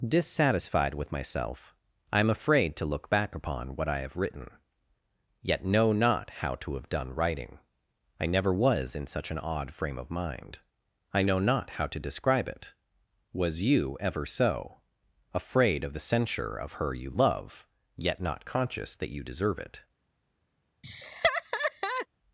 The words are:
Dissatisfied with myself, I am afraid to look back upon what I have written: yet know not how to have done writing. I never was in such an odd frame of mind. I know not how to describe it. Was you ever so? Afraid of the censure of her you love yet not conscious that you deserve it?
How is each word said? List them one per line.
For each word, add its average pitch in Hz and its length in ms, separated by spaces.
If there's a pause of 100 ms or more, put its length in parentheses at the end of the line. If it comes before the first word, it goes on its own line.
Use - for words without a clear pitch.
Dissatisfied 113 880
with 73 160
myself, 65 640 (360)
I 104 100
am 110 100
afraid 110 460
to - 80
look - 260
back 104 240
upon 65 400
what 78 120
I 71 120
have 67 180
written: 80 320 (920)
yet 82 200
know 107 300
not 104 380 (100)
how 65 140
to - 180
have 67 160
done 65 240
writing. 78 460 (600)
I - 60
never 92 260
was 92 440
in 73 100
such - 240
an 80 80
odd 76 340
frame 69 280
of 64 100
mind. 82 480 (560)
I 98 80
know 95 160
not 110 340
how - 140
to 73 140
describe 110 500
it. - 240 (580)
Was 85 300
you 92 380
ever 82 260
so? 76 520 (580)
Afraid 104 480
of 71 100
the 78 60
censure 78 560
of 55 180
her 69 220
you 64 160
love 65 560 (280)
yet 82 240
not 87 240
conscious - 520
that - 160
you 69 120
deserve 80 360
it? - 240 (2500)